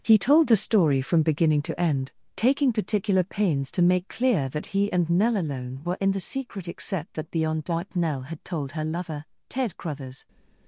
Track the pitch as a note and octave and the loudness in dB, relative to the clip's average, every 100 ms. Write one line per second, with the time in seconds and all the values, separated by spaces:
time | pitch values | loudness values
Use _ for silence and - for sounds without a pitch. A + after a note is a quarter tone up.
0 | - A3 - D#4 C#4 G#3+ - A3 D#3+ C3+ | 4 4 6 4 6 2 4 2 4 2
1 | C3 E3 D#3 D3+ D#3+ D3+ D3 - F3 C#3 | 2 2 2 2 2 2 0 -2 0 0
2 | C3 _ - - A#3+ C#4 C#4 A3 F3+ G#3 | -4 _ -16 0 0 2 0 0 -2 -2
3 | G3+ F#3 F3+ - G3+ C#3 C#3 - F3 F3+ | 2 0 0 0 0 0 0 2 2 2
4 | - - B3+ F#3+ C3+ D3+ - G3 G3+ F3+ | -2 -2 2 2 0 -4 -2 -2 0 0
5 | E3 E3+ A3+ A3 D#3 C3+ B2 C3 E3 F3 | 2 2 2 0 -2 -4 -6 -6 -6 -2
6 | G3 G3 - C4+ B3+ G3 E3+ - - F3+ | 0 -2 -4 -4 -6 -8 -8 -6 -4 -4
7 | D#3+ - D3+ E3 D#3 D#3 D3+ E3 F#3 F3+ | -4 -8 -4 -2 0 -2 -2 -4 -2 -2
8 | E3+ C3+ C3 D#3+ - E3 C3+ D3+ D#3 E3+ | -2 -2 -6 -10 -6 -6 -4 -4 -4 -4
9 | F3+ D3 - _ _ B3+ A#3+ - E3+ C#3 | -6 -8 -10 _ _ -4 -4 -4 -6 -6
10 | C3 C3 - _ _ _ | -8 -12 -16 _ _ _